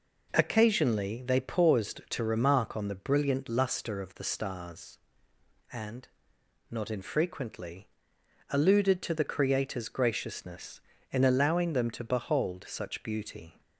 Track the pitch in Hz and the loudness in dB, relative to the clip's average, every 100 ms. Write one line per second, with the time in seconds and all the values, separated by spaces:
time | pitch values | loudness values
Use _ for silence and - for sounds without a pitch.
0 | _ _ _ - - 220 226 202 135 107 | _ _ _ 0 2 4 4 4 2 2
1 | 98 117 123 131 - - 170 127 104 - | -2 -4 0 0 0 4 6 6 2 -8
2 | - - 113 110 131 139 110 110 101 95 | -8 -4 0 2 4 2 0 -4 -4 -6
3 | - 143 143 131 135 117 131 - - 98 | 0 0 2 -2 0 0 0 -2 -4 -6
4 | 92 - - - 101 92 87 85 - - | -6 -8 -8 -4 -6 -6 -10 -12 -16 -20
5 | _ _ _ _ _ _ _ 117 107 120 | _ _ _ _ _ _ _ -8 -6 -8
6 | - _ _ _ _ _ _ 117 104 107 | -14 _ _ _ _ _ _ -6 -2 -4
7 | - 151 175 - 120 - 87 92 - _ | -2 0 0 -2 -8 -6 -10 -10 -16 _
8 | _ _ _ _ _ 143 165 202 196 185 | _ _ _ _ _ 2 4 4 4 0
9 | - 160 151 - 135 135 135 127 110 - | -2 -2 0 0 2 2 0 -4 -6 0
10 | 120 110 113 - 90 85 - - _ _ | 0 0 -8 -8 -12 -14 -14 -18 _ _
11 | _ 131 131 127 147 170 175 139 117 - | _ 4 4 4 2 2 2 0 0 -4
12 | 113 127 - 147 101 90 - - 104 - | -2 -2 2 0 0 -4 -12 -8 -8 -6
13 | - 107 104 - 85 _ _ | -4 -4 -6 -12 -16 _ _